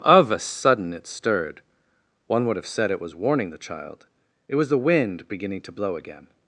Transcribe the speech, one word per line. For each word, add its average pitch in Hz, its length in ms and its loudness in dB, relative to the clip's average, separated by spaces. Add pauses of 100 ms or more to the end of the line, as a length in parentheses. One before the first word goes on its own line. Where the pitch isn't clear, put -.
Of 160 280 8
a 95 80 0
sudden 107 540 0
it 85 120 -14
stirred. 85 560 -2 (640)
One 117 180 2
would 113 100 0
have 87 120 -8
said 110 220 -2
it 92 120 -2
was 82 140 -10
warning 110 340 0
the 78 80 -14
child. 78 480 -14 (420)
It 135 80 -6
was 143 140 0
the 143 80 4
wind 127 500 0
beginning 98 360 -6
to - 100 -16
blow 98 240 -4
again. 73 300 -16 (200)